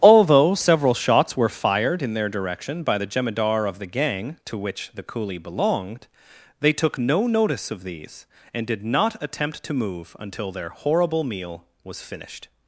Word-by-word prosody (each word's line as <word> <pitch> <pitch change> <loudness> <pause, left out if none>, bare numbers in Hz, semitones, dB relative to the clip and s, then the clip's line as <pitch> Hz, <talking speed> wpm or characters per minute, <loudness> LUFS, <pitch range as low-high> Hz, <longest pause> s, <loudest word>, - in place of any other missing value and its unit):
Although 190 -6 +9
several 160 -9 +4
shots - - +3
were - - +3
fired 110 - 0
in 125 -5 -3
their 105 -1 -1
direction 100 - -5
by 105 - +1
the 100 0 -2
jemadar 110 0 -1
of 100 -1 -5
the 100 - -7
gang 130 - -3
to 110 - -7
which 100 -1 -6
the - - -11
coolie 100 -6 -7
belonged, 100 +7 -3 0.5
they 150 +1 +5
took 155 0 -1
no 145 - +1
notice 220 -2 +1
of 100 -5 -9
these 85 -5 -12 0.3
and 115 -1 -4
did 110 -3 -4
not 220 - 0
attempt 150 +1 -5
to - - -6
move 95 - -5
until 100 -1 -7
their 90 -3 -8
horrible 160 - 0
meal 90 - -7 0.2
was - - -11
finished. - - -13
115 Hz, 175 wpm, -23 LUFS, 100-150 Hz, 0.5 s, Although